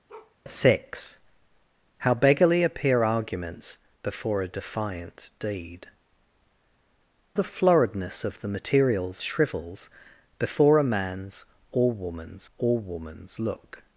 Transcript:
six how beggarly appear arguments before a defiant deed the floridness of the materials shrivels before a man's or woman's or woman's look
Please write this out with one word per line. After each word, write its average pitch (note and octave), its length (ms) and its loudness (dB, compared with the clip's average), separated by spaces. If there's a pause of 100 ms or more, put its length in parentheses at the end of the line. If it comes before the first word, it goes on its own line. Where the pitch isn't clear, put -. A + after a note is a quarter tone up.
(480)
six - 680 0 (800)
how B2+ 160 2
beggarly E3+ 480 6
appear C3+ 400 2
arguments A2 760 -2 (220)
before G#2+ 400 -2
a F#2 60 -2
defiant F#2 840 -8 (100)
deed F2 460 -8 (1400)
the G3 120 0
floridness A#2 800 2
of G2+ 160 -6
the G#2 80 -6
materials G2+ 760 0
shrivels F2+ 680 -4 (500)
before D3 380 4
a D3 60 4
man's F#2+ 600 -4 (260)
or B2 220 2
woman's F2 640 -10
or A#2+ 220 0
woman's E2+ 600 -10
look - 460 -8 (120)